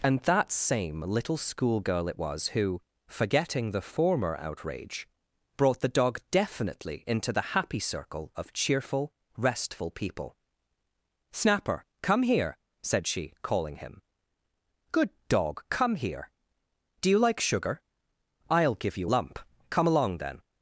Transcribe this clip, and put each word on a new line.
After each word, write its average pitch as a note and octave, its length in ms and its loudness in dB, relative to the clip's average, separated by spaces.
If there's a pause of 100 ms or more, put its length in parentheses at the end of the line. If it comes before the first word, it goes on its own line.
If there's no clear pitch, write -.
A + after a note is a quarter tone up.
And C3+ 180 4
that F#3 300 2
same D#2+ 500 0
little A2+ 360 -2
schoolgirl F#2+ 680 0
it F2 120 -6
was, D2+ 320 -4
who, G2 320 0 (260)
forgetting A#2+ 680 0
the G2 80 -2
former C3+ 560 0
outrage, D2 720 -8 (480)
brought C3+ 240 4
the C3 80 2
dog B2 320 2 (100)
definitely G#2 760 -2
into A2+ 260 -2
the - 200 -2
happy F3+ 280 -2
circle - 560 -8
of F2 160 -10
cheerful, C#3 600 -2 (240)
restful A2+ 540 -2
people. - 460 -8 (960)
"Snapper, G3+ 520 0 (160)
come A3+ 220 2
here," D#3 340 2 (240)
said F#2+ 260 0
she, - 260 -6 (100)
calling D#2+ 340 -2
him. - 240 -14 (920)
"Good D#4 180 2 (160)
dog, E2 420 0
come A#3+ 280 0
here. F2+ 340 -6 (680)
Do F#3 80 2
you G3 100 6
like A#3 220 2
sugar? G#2 400 -2 (680)
I'll D#3 260 4
give - 220 -2
you F2+ 140 0
lump. A2+ 300 0 (300)
Come E3 180 4
along, B2+ 300 2
then." C#2 240 -8 (200)